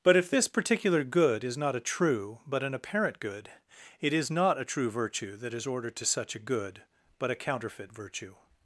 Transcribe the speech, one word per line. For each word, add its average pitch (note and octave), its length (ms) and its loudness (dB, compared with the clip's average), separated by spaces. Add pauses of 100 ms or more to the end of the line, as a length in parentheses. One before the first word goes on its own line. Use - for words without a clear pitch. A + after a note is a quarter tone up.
But F3+ 140 8
if F3+ 120 2
this C4 180 4
particular F#3+ 560 2
good B2+ 400 4
is B2+ 140 -4
not D3 180 0
a B2 40 -2
true, A#2 680 0
but C#3 160 -2
an C3+ 100 -4
apparent F#3 460 -4
good, G#2 300 -8 (500)
it D3 140 2
is D#3 180 0
not E3 280 2
a - 60 -4
true B2+ 240 -2
virtue G#2 480 -4
that A#2 160 -8
is A#2 140 -6
ordered B2 300 -6
to A2+ 80 -8
such - 300 -2
a A2+ 40 -10
good, G#2+ 420 -6 (380)
but B2+ 100 -2
a B2 60 -2
counterfeit A2 560 -6
virtue. G2+ 420 -12 (320)